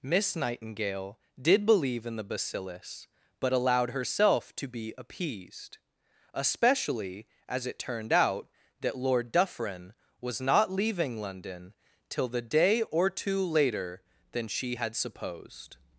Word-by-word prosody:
Miss 185 +10 +2
Nightingale 110 - -4 0.2
did 190 +10 +5
believe 135 - +4
in 115 -1 -5
the 110 - -5
bacillus 95 -2 -6 0.3
but 130 - 0
allowed 125 -1 +3
herself 135 +11 +2
to 140 - -4
be 115 -3 -7
appeased, 125 - -8 0.5
especially 120 - +2 0.2
as 125 0 -2
it 125 - -6
turned 115 -3 -3
out - - +4 0.3
that - - -2
Lord 125 -2 +1
Dufferin 105 - 0 0.3
was 125 -2 -3
not 135 +11 +4
leaving 190 - -1
London 95 -2 -9 0.3
till 130 - -1
the 120 0 -2
day 175 - +4
or 180 -1 +2
two 195 0 -1
later 120 - +1 0.3
than 120 -2 -3
she 125 +3 -2
had 115 -2 -3
supposed. - - -6
125 Hz, 130 wpm, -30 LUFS, 110-165 Hz, 0.5 s, did